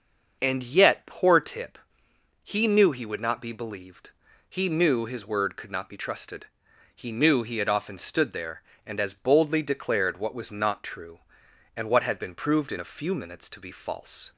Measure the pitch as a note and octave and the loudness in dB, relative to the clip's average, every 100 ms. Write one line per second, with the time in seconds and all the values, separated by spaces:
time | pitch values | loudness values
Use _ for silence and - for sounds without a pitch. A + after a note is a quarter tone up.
0 | _ _ _ _ C3 C3 B2 D3+ F#3 - | _ _ _ _ -2 0 0 6 8 6
1 | - - F#3 E3 - A2 F2 - _ _ | -8 2 6 6 4 -8 -10 -14 _ _
2 | _ _ _ _ - G3+ A3 G#3 F#3+ B2+ | _ _ _ _ -6 -2 2 6 6 4
3 | A2 G#2 A2+ A#2+ A#2 A2+ A#2 G2 F#2 - | -6 -4 -2 -2 -6 -6 -8 -8 -12 -20
4 | - _ _ - _ - F#3+ D#3+ F3 A#2+ | -20 _ _ -20 _ -4 0 2 4 4
5 | A2+ B2 G2+ G#2 G2 - G#2 F#2+ - G2+ | 0 -6 -2 0 0 -4 -6 -6 -6 -10
6 | - G#2+ - E2+ - _ _ _ _ - | -6 -6 -8 -14 -14 _ _ _ _ -12
7 | B2 A2+ D#3 C3+ A2+ A2+ G#2 G#2 - F#2+ | -8 2 4 4 0 -2 0 0 -2 -12
8 | - - C#3 F2 E2 E2 _ _ - G#2 | -4 0 0 -2 -8 -10 _ _ -8 -4
9 | G2+ - A#2+ D3 D#3 D#3 C#3+ C#3 - A2 | -4 -2 4 4 6 0 -2 -4 0 0
10 | F#2 E2+ G#2 A#2+ G#2 G#2 G#2+ G2+ - - | 0 -2 -6 -6 -10 -2 -2 -2 -8 -12
11 | E2+ E2 _ _ _ _ _ - A2+ A#2+ | -14 -18 _ _ _ _ _ -8 2 2
12 | A#2+ G#2 F#2+ F2 D3 D3+ C3+ F#2 F2 - | 2 -4 -6 -6 0 0 0 -6 -8 -8
13 | D3+ F3+ F2 F2 - - F#2 - - F2 | -4 -4 -6 -12 -14 -14 -16 -10 -8 -8
14 | - - - | -8 -10 -8